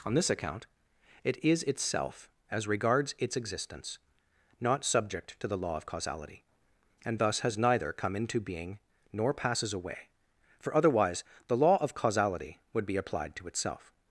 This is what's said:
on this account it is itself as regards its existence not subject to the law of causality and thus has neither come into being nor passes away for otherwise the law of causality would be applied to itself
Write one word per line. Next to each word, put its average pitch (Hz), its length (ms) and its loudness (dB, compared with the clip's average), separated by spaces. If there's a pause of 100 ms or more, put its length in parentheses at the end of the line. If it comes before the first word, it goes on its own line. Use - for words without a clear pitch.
on 110 80 0
this 165 160 4
account 92 380 -4 (560)
it 127 200 -2
is 165 200 4
itself - 680 -4 (200)
as 107 180 -2
regards 117 520 2
its - 180 -2
existence 92 640 -8 (600)
not 127 240 0
subject 104 560 -2
to - 80 -6
the 101 100 -2
law 87 200 -2
of - 80 -6
causality 78 580 -8 (640)
and 113 140 -4
thus 107 200 2
has 110 180 0
neither 110 360 2
come 98 220 -2
into 113 240 -2
being 92 400 -6 (340)
nor 110 200 0
passes 117 400 -2
away 90 360 -8 (500)
for - 160 -6
otherwise 117 480 6 (240)
the 120 100 2
law 165 240 6
of 147 120 -2
causality 98 680 0 (140)
would 110 120 0
be 95 120 0
applied 78 380 -4
to 90 120 -10
itself - 460 -6 (160)